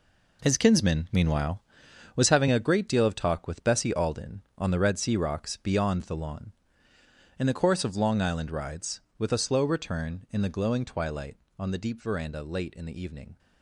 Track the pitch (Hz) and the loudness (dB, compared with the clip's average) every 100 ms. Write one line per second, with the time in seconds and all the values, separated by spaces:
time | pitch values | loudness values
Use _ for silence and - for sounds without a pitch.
0 | _ _ _ _ 143 - 226 214 101 78 | _ _ _ _ 0 4 6 6 4 2
1 | 87 92 80 76 73 98 _ - - - | 2 2 4 2 -2 -6 _ -20 -20 -20
2 | - - 127 147 139 120 113 185 208 127 | -8 0 4 4 4 2 2 0 2 2
3 | 110 - 87 85 - 85 - 117 120 87 | 2 2 -2 -2 -4 -2 0 0 0 0
4 | 85 76 - 101 _ - 95 90 101 92 | -2 -4 -10 -14 _ -4 0 2 2 0
5 | - 110 76 76 - - 98 98 101 92 | 0 0 0 -4 -8 -8 0 2 2 0
6 | - 80 78 73 107 - _ _ _ _ | -2 -6 -6 -8 -14 -20 _ _ _ _
7 | _ _ _ - 131 123 180 185 113 95 | _ _ _ -2 -2 2 2 2 0 0
8 | 110 107 90 82 78 78 71 80 - - | 2 2 0 0 -4 -6 -6 -8 -10 -12
9 | _ _ 110 117 - 135 143 160 - 82 | _ _ -2 -2 0 0 0 -2 -4 -4
10 | 80 90 - 104 98 98 104 123 123 - | -4 -8 -6 -2 -2 0 -2 -2 -4 -4
11 | 80 73 69 - _ - 95 95 110 117 | -4 -4 -10 -14 _ -8 -6 -4 -6 -6
12 | 113 95 80 76 76 92 87 - 82 85 | -4 -4 -4 -8 -6 -6 -6 -8 -12 -8
13 | 90 76 - - _ _ | -10 -12 -16 -20 _ _